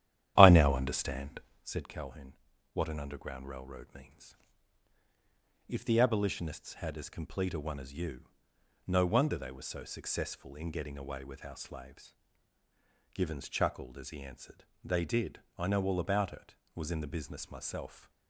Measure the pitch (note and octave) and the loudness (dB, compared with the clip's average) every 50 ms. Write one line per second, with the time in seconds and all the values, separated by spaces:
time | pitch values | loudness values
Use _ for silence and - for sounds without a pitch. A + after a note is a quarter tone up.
0 | _ _ _ _ _ _ _ - G2 F#2 F2+ E2 D2 C#2+ C2+ C2 C2 C2 C2 - | _ _ _ _ _ _ _ 12 12 12 12 12 10 8 4 2 0 -2 -4 -4
1 | - - C2 C2 C#2 C#2 - - - _ _ _ _ - - E2+ D2+ - - E2 | -4 -4 -6 -6 -8 -10 -12 -16 -18 _ _ _ _ -8 -8 -8 -8 -6 -10 -10
2 | C#2+ C2+ B1+ D#2 C2+ C2 - _ _ _ _ _ _ _ _ F2+ D#2+ D#2 D#2 D2+ | -8 -8 -10 -12 -14 -16 -18 _ _ _ _ _ _ _ _ -2 -2 -2 -2 -6
3 | C#2+ C#2 C#2+ C#2 - C#2+ C2+ C2 C2+ C2+ C2+ C2 C2 C2 C2+ B1 B1 - - C2+ | -6 -6 -8 -8 -8 -10 -10 -8 -10 -10 -10 -10 -10 -10 -12 -12 -14 -14 -16 -18
4 | C2 - - - - - - _ _ _ _ _ _ _ _ _ _ _ _ _ | -18 -18 -20 -20 -20 -20 -20 _ _ _ _ _ _ _ _ _ _ _ _ _
5 | _ _ _ _ _ _ _ _ _ _ _ _ _ - B2+ A2 - - A#2 A2+ | _ _ _ _ _ _ _ _ _ _ _ _ _ -8 -8 -4 0 2 4 6
6 | A#2+ A#2+ A2 G#2 G#2 G2 - - F2 D#2 - - - - - - F2+ D#2+ C#2+ D#2 | 6 4 4 2 2 0 0 -2 -6 -6 -6 -10 -14 -16 -10 -6 -6 -6 -6 -6
7 | D2 - - E2+ D#2+ - - G2 F#2+ F#2 F2+ D#2 D2 D#2 D2+ C#2+ C2+ C2+ C#2 D#2 | -10 -8 -8 -8 -8 -6 -2 -2 -2 -2 -2 -4 -4 -4 -6 -6 -8 -10 -6 -4
8 | F2+ D#2+ C2 B1+ - - _ _ _ _ _ _ _ _ _ _ _ - F2+ F#2 | -4 -4 -6 -10 -16 -20 _ _ _ _ _ _ _ _ _ _ _ 2 4 4
9 | F2+ F2 G2 B2 D3 D3 G2 C#2 C2+ C2 C2 C2 C2+ - - C#2+ B1+ - - - | 4 6 4 2 2 2 -2 -4 -4 -8 -10 -10 -12 -10 -10 -10 -10 -10 -12 -10
10 | - - - - D#2+ - - - - C#2+ C#2 D2+ E2 E2 D#2 E2 D2 D2 C#2 C#2 | -8 -6 -4 -4 -4 -4 -6 -12 -12 -14 -10 -6 -6 -4 -4 -4 -6 -6 -8 -8
11 | C#2 C2+ C#2 C2 C2+ C2+ C2+ - - C#2 C2+ - - - - C2 B1+ C2 C2 - | -8 -8 -8 -8 -8 -12 -12 -12 -12 -12 -12 -12 -12 -12 -12 -12 -12 -16 -18 -20
12 | - - _ _ _ _ _ _ _ _ _ _ _ _ _ _ _ _ _ _ | -20 -20 _ _ _ _ _ _ _ _ _ _ _ _ _ _ _ _ _ _
13 | _ _ _ - F#2 D2+ D#2 C#2 C2+ - - - F#2 E2 - - C#2 B1 B1+ C#2 | _ _ _ -2 -2 -2 -2 -6 -8 -8 -2 0 0 0 0 -4 -12 -12 -12 -12
14 | C2 - D2+ C#2+ C#2 C2+ B1+ - - - - - - _ _ _ - - F2 F2 | -12 -12 -12 -12 -12 -12 -14 -14 -18 -20 -20 -20 -20 _ _ _ -4 0 0 0
15 | F2 D#2 A2+ A#2+ G#2+ - - - _ _ _ - F2 F#2+ G2+ G2+ F#2+ F#2+ F#2+ F2+ | 2 2 0 0 0 -2 -6 -12 _ _ _ -4 -2 0 2 2 2 2 0 0
16 | E2+ - G2 G#2 G2+ - - - - - - _ _ _ _ E2+ D#2 D#2+ E2+ D#2+ | 0 2 2 0 0 -2 -6 -16 -16 -20 -20 _ _ _ _ -6 -4 -2 -2 -2
17 | D2+ C#2+ D#2 E2 C#2+ - D2+ - - - - C2+ - - - E2+ C#2 C2 - - | -2 -4 -4 -6 -6 -6 -10 -12 -12 -12 -12 -10 -8 -6 -6 -6 -8 -10 -14 -20
18 | - _ _ _ _ | -20 _ _ _ _